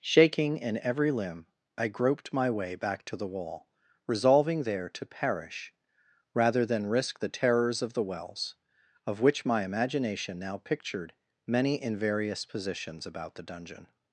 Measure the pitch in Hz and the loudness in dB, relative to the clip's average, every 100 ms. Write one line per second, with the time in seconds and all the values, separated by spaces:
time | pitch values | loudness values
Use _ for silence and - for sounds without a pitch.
0 | - - 160 160 151 151 120 110 123 127 | 6 8 8 6 0 0 -2 -2 -2 2
1 | 147 127 92 85 85 _ _ - 117 101 | 2 2 -4 -8 -16 _ _ -4 -4 2
2 | 123 143 - 139 127 107 92 90 104 98 | 2 2 -2 0 0 0 -4 -4 -4 -4
3 | - 98 98 92 82 82 _ _ _ _ | -8 -6 -6 -6 -6 -10 _ _ _ _
4 | - 110 127 139 151 165 117 98 90 - | -4 4 8 6 6 -2 -2 -2 -4 -10
5 | - - 139 92 78 - - _ _ _ | -14 -4 -2 -2 -6 -14 -14 _ _ _
6 | _ _ _ 120 117 123 113 113 104 120 | _ _ _ 2 4 4 2 0 2 0
7 | 131 - - - 127 120 120 117 117 117 | 0 -4 -6 2 4 4 2 0 -2 -2
8 | 98 87 87 101 - - _ _ _ _ | -2 -4 -8 -8 -10 -10 _ _ _ _
9 | - 104 131 - 131 113 95 104 127 139 | -6 4 4 4 0 0 0 -2 0 0
10 | 120 98 - 90 95 98 - 156 - 98 | -2 -2 -6 -8 -8 -8 -4 -6 -4 -8
11 | 80 _ _ _ - 120 139 147 127 104 | -10 _ _ _ -2 2 2 0 -2 -2
12 | 107 107 104 98 - 110 95 87 - 80 | 0 0 -2 -4 -6 -6 -4 -6 -8 -10
13 | 92 82 82 - 85 87 85 85 87 _ | -10 -10 -10 -12 -12 -12 -12 -16 -18 _
14 | _ | _